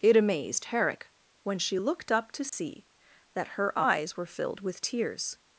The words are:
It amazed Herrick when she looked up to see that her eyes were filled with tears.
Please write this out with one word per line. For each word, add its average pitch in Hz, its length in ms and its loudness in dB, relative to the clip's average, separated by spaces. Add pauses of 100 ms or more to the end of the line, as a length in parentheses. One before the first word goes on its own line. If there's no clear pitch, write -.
It 226 160 8
amazed 202 480 2
Herrick 196 420 -2 (360)
when 196 160 -2
she - 180 0
looked 233 340 -2
up 226 220 2
to 285 120 -8
see - 440 -8 (460)
that - 260 -6
her 202 180 -2
eyes 160 380 2
were 175 100 -6
filled - 360 -6
with 185 180 -6
tears. - 580 -4 (200)